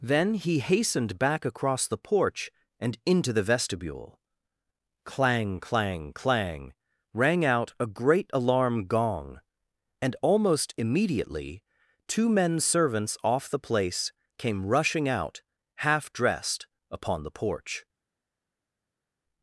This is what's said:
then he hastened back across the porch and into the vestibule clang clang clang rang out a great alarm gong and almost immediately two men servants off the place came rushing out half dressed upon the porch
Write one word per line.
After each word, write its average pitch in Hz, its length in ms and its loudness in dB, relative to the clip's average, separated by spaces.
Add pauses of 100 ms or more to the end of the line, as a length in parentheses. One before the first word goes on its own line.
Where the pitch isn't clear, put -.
then 151 320 2
he 175 260 0
hastened 131 600 0
back 147 260 0
across 135 420 -2
the 110 100 -4
porch - 520 0 (300)
and 117 260 -4
into 175 260 2
the 107 120 2
vestibule 87 760 -2 (840)
clang 117 540 0
clang 95 540 -2
clang 87 600 -2 (400)
rang 156 320 2
out 120 320 2
a 123 80 -2
great 127 460 2
alarm 123 540 2
gong 90 560 -2 (600)
and 131 200 -2
almost 180 560 2
immediately 110 840 -2 (440)
two 226 220 0
men 175 300 2
servants 117 640 0
off 120 260 0
the 139 100 -2
place 98 520 -2 (260)
came 98 300 -2
rushing 147 420 0
out 92 320 -4 (360)
half 151 360 -2
dressed - 540 -2 (240)
upon 82 320 -4
the 76 80 -8
porch - 520 -6 (1600)